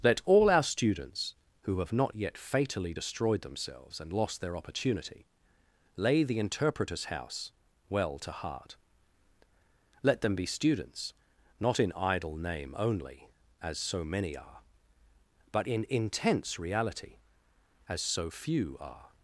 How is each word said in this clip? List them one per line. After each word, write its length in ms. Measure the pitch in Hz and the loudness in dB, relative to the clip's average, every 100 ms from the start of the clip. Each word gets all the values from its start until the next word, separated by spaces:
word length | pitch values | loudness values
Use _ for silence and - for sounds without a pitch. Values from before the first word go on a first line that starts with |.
Let 180 | 120 - | 6 4
all 240 | - 202 214 | 8 8 10
our 140 | 170 | 6
students 720 | 139 - 113 82 69 - - - _ _ | 4 2 2 2 -4 -10 -10 -10 _ _
who 160 | - 92 | -4 -2
have 160 | 85 | 0
not 220 | 117 135 | 2 0
yet 200 | 107 98 | 0 -6
fatally 600 | - - 135 143 107 87 | -6 -2 0 0 -2 -4
destroyed 480 | 82 - - 113 107 | -6 -8 0 2 2
themselves 580 | - 67 - 64 65 - | -2 -10 -10 -10 -16 -12
and 140 | 78 | -4
lost 280 | 98 107 - | -2 -2 -4
their 140 | 90 | -6
opportunity 720 | 87 - - 135 98 - - - _ _ _ _ _ _ - | -6 -8 -2 0 0 -4 -16 -20 _ _ _ _ _ _ -2
lay 260 | 110 151 | 2 4
the 160 | 139 110 | 2 2
Interpreter's 680 | 104 - 151 - 95 85 | 0 2 0 0 -4 -4
House 460 | - 73 62 - - _ _ _ _ | -6 -6 -6 -12 -12 _ _ _ _
well 280 | 101 87 71 | 0 0 -4
to 120 | - | -10
heart. 460 | 78 85 65 - - _ _ _ _ _ _ _ _ _ _ _ _ | -8 -8 -8 -14 -20 _ _ _ _ _ _ _ _ _ _ _ _
Let 180 | 135 123 | 2 4
them 160 | 110 95 | 2 0
be 100 | 90 | -2
students 680 | - 151 123 - - - - _ _ _ _ | 2 2 2 -4 -10 -12 -14 _ _ _ _
not 220 | 113 120 | 2 4
in 100 | 101 - | 2 2
idle 400 | 95 92 80 78 | 2 2 -2 -4
name 380 | 85 80 69 80 | -4 -4 -6 -2
only, 500 | 113 101 65 65 - _ _ _ | 0 0 -6 -14 -20 _ _ _
as 180 | 82 78 | -8 -6
so 260 | - 92 | -4 -4
many 320 | 78 95 90 69 | -2 -2 -2 -6
are, 240 | - - - _ _ _ _ _ _ _ _ | -12 -20 -20 _ _ _ _ _ _ _ _
but 160 | 107 | -2
in 220 | 117 113 110 | 0 -2 0
intense 680 | 127 110 - - 147 - - | 0 0 0 2 2 -2 -6
reality, 560 | 85 107 113 - - - _ _ _ _ _ _ - | -2 0 0 -4 -14 -20 _ _ _ _ _ _ -6
as 140 | 87 | -4
so 260 | - - 82 | -2 -2 -4
few 500 | - - 160 82 65 | -6 -2 -2 -2 -6
are. 300 | 73 60 - _ | -12 -14 -20 _